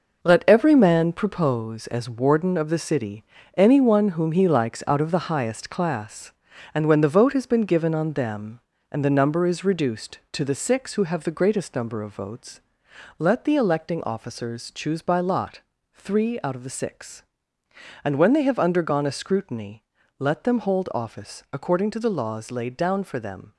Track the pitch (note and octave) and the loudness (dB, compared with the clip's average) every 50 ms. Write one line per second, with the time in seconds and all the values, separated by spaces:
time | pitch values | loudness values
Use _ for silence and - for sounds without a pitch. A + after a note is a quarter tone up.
0 | _ _ _ _ _ E3+ F3 E3 - - G#3 A#3 - D#4 D4+ C#4 G3+ F3 E3+ E3 | _ _ _ _ _ 4 4 6 8 6 6 8 8 6 8 8 8 6 6 4
1 | E3 E3+ E3+ - - G3+ - - F3 C#3 B2 A#2 A2 A2+ A2+ A2 - - - A#2+ | 2 0 0 -2 -4 -4 -2 0 0 0 0 -2 -4 -8 -10 -12 -10 -6 -6 -6
2 | A#2 B2+ A#2 A2 B2+ C#3 D3 D#3 F3 F#3 F#3 E3 D#3 D3+ E3 D#3+ - - D#3+ C#3 | -6 -8 -6 0 2 2 2 2 2 -2 -2 -2 -2 -2 -4 -4 -2 -2 -4 -2
3 | G#2+ G2+ G2+ G#2+ _ _ _ - - _ _ - F#3+ A3 C4+ C#4+ C4 A#3 G#3+ G#3 | -2 -6 -10 -12 _ _ _ -20 -20 _ _ 4 6 6 6 6 6 4 4 4
4 | G#3 G#3 E3 D#3+ D#3+ D#3+ D#3 F3+ F#3+ F3+ D3+ B2 A2+ A2+ - - - - C#3+ C#3+ | 2 0 0 -2 -2 0 2 2 4 4 4 2 2 0 -4 -8 -2 0 0 0
5 | D#3 D#3+ F3 E3+ - - E3 D3 B2 A2+ A2 - - - - - F3 E3 C#3 A2 | 0 0 -2 -4 -2 -2 -4 -2 -2 -4 -6 -10 -14 -10 -6 -4 -2 -2 -2 -6
6 | G#2 G#2+ - - - - _ _ _ _ - - - - _ D3+ D#3 D3+ D#3 D3+ | -8 -12 -16 -20 -20 -20 _ _ _ _ -20 -20 -20 -6 _ -2 2 4 4 4
7 | D#3 D3 C#3 G3 A#3 C#4 - C4+ A#3+ _ A#3+ A#3 G#3+ F#3+ E3+ D#3+ D#3+ E3 D#3+ D#3 | 4 4 4 4 4 4 2 -2 -2 _ 0 0 2 2 0 0 0 0 -2 -2
8 | D#3 D#3+ C#3+ D3 B2+ A2+ G#2+ G#2 G#2 G#2+ A2+ A#2+ _ _ _ _ _ _ - D3+ | -2 -2 -2 -4 -4 -4 -4 -8 -10 -12 -14 -18 _ _ _ _ _ _ -6 -2
9 | C#3 C#3+ C#3+ C#3 C3+ D3 D3+ E3+ F3+ F3 F3+ E3 F3+ G3 G3 E3 D3+ B2+ A2+ A2 | 0 2 4 4 2 2 2 0 0 0 -2 -2 -2 -2 0 0 -2 -2 -4 -6
10 | - - - - _ _ - - D3 B2+ C#3 - - - B3 C4 - - - G#3 | -12 -18 -18 -20 _ _ -6 -6 -4 -4 -4 -4 0 -2 -2 -2 -2 -6 -4 -4
11 | G3+ D3+ F3+ D#3+ - F3 D#3 - F3 G3+ G#3+ G3+ - - - C3+ A#2 A2+ A#2 G#2+ | -2 -2 -4 -6 -6 -8 -2 0 0 0 0 0 -6 -4 -6 -6 -6 -4 -6 -8
12 | G#2 G#2 G#2 - G2+ G2 A2+ - _ - - - _ _ _ _ _ _ - - | -8 -8 -8 -10 -10 -10 -10 -14 _ -20 -20 -20 _ _ _ _ _ _ -20 -20
13 | - - - _ D#3 F3 A3 B3+ _ D4+ D4+ D4 A#3+ F#3 D#3+ D#3+ - - F3 E3 | -20 -20 -10 _ 0 0 0 0 _ -2 0 2 2 2 0 -2 -2 -6 -6 -6
14 | - - A2+ A2+ - A#2+ - - B2 A#2 A#2 A#2 - - _ - - D3+ D#3 E3 | -4 -6 -8 -8 -10 -14 -10 -8 -8 -8 -8 -10 -14 -16 _ -8 -6 -6 -6 -4
15 | - - F3 F3+ F3+ F#3 F#3 C3+ G#2 - - - _ _ _ _ _ _ _ _ | -2 0 0 0 0 0 -2 -2 -4 -6 -10 -20 _ _ _ _ _ _ _ _
16 | _ - G3 G#3+ A3 A#3 A#3+ - - C#3 B2+ B2 B2 C3 - - C3 - _ _ | _ -2 0 0 0 0 -4 -6 -6 -6 -8 -8 -10 -12 -8 -8 -8 -8 _ _
17 | - - - - _ _ _ _ _ _ _ _ _ _ _ - - - - - | -20 -20 -20 -20 _ _ _ _ _ _ _ _ _ _ _ -20 -20 -20 -20 -6
18 | _ C#3+ C#3+ C3+ E3 G#3 C#4 D#4+ C4+ C#4 B3+ D#3 D3+ F3 F3 F3+ E3 - D3 C#3+ | _ -2 2 4 4 4 4 4 2 2 2 2 2 2 2 0 0 0 -2 0
19 | C#3+ C#3+ C#3 - - - G3 G3 - _ B2 A2+ G#2 G2 A2 A2+ _ _ _ _ | 0 -2 -4 -6 -4 -2 -2 -2 -2 _ -10 -10 -10 -12 -16 -18 _ _ _ _
20 | _ _ _ _ C3+ C#3 D#3 - - B3 B3 A#3 - G3 F#3+ F#3 F3+ - - A#2+ | _ _ _ _ -2 -2 -2 0 0 0 0 0 0 0 -2 -2 -2 -4 -4 -6
21 | A#2 A2 - - A2 - - - _ _ - C#3+ - - F3 F3 G3+ G#3+ - A3+ | -6 -6 -10 -14 -16 -16 -18 -20 _ _ -12 -10 -2 0 0 0 0 -2 -4 -2
22 | A3+ A#3 G3 D3 A2+ A2 A2 A2 A2 - B2 B2 A#2 B2+ B2+ - E3+ F3+ G3 G3 | -2 -2 -2 -2 -2 -4 -4 -8 -10 -8 -8 -6 -6 -6 -4 -2 -2 -2 0 -2
23 | F#3+ - - B2+ A2 G2+ F#2+ F#2+ G2+ A2 _ | -4 -6 -8 -8 -6 -8 -10 -10 -14 -20 _